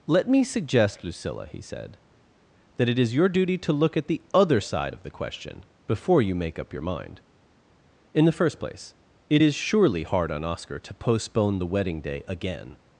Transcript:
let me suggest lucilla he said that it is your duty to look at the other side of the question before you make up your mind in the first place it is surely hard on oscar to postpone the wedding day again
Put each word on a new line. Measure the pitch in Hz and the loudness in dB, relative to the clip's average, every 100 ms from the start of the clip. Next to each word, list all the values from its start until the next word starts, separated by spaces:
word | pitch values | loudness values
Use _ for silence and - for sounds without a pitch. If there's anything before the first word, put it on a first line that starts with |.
| - | 2
let | 170 226 | 0 4
me | 269 | 2
suggest | 254 240 147 123 104 - | 4 -2 2 4 4 0
lucilla | 87 - - 55 | -10 -8 -8 -8
he | 50 - | -10 -14
said | - 60 55 - _ _ _ _ _ _ _ - | -12 -12 -12 -16 _ _ _ _ _ _ _ -2
that | 120 | 0
it | 120 | 2
is | 120 | 2
your | 127 190 | 2 2
duty | 185 180 180 | 2 0 0
to | - | -2
look | 147 160 160 | 2 2 0
at | 143 | -4
the | 160 _ | -6 _
other | 185 190 120 | 2 4 2
side | - 82 71 | 2 -4 -4
of | - | -8
the | - | -14
question | - 60 - - - - _ - | -10 -10 -10 -14 -16 -20 _ -4
before | 110 - 175 | -4 4 4
you | 98 90 | 4 0
make | 82 - | -4 -6
up | 67 | -10
your | 71 | -6
mind | 82 82 50 - _ _ _ _ _ _ _ _ _ | -6 -6 -10 -18 _ _ _ _ _ _ _ _ _
in | 156 | 2
the | 160 | 2
first | 156 165 - | 4 -2 -2
place | - - - _ _ _ _ | -10 -10 -18 _ _ _ _
it | 151 | 4
is | 151 | 4
surely | 139 - 214 175 87 | 2 0 4 4 2
hard | 78 95 82 | 0 0 0
on | 76 | -2
oscar | 82 85 - 71 | -4 -6 -8 -12
to | - | -12
postpone | - - 113 - 113 104 98 | -6 0 0 0 0 2 2
the | 90 | 0
wedding | 98 90 80 | 0 -2 -4
day | 73 71 - | -6 -6 -8
again | 90 92 82 58 - _ | -8 -6 -8 -12 -20 _